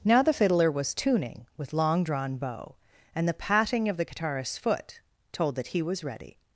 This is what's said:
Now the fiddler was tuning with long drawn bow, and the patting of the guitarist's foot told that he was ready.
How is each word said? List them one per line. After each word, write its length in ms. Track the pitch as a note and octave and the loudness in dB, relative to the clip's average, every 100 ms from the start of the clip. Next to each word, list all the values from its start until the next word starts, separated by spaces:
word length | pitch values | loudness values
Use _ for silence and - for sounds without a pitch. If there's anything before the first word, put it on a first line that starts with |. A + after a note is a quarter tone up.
Now 200 | G#3 A#3+ | 6 6
the 100 | C#4+ | 4
fiddler 380 | D4 G3+ F3 E3 | 4 4 6 4
was 240 | C#3+ C#3 | 2 -4
tuning 500 | - C4+ A#3 A#2+ - - - | -2 0 0 0 -10 -18 -12
with 160 | B2 | -4
long 300 | D#3 D#3 E3+ | 0 2 2
drawn 340 | D#3+ C#3 C3+ C3 | 0 -2 -4 -6
bow, 360 | C3 A#2 - - _ _ _ | -6 -8 -14 -18 _ _ _
and 160 | D#3+ E3+ | -2 0
the 60 | |
patting 520 | E3 - G#3 A3 A#3 A3 | -2 0 2 2 0 -2
of 100 | E3+ | -2
the 80 | |
guitarist's 520 | E3+ - E3 C#3 C3 - | -4 -4 -4 -4 -6 -4
foot 420 | - F#3+ - - _ _ _ | -2 -2 -4 -20 _ _ _
told 220 | - D#3 | -2 -2
that 120 | B2+ B2 | -2 -4
he 160 | F3+ | -4
was 200 | D#3+ F#3 | -2 -4
ready. 340 | D3 A2 - _ _ | -6 -10 -16 _ _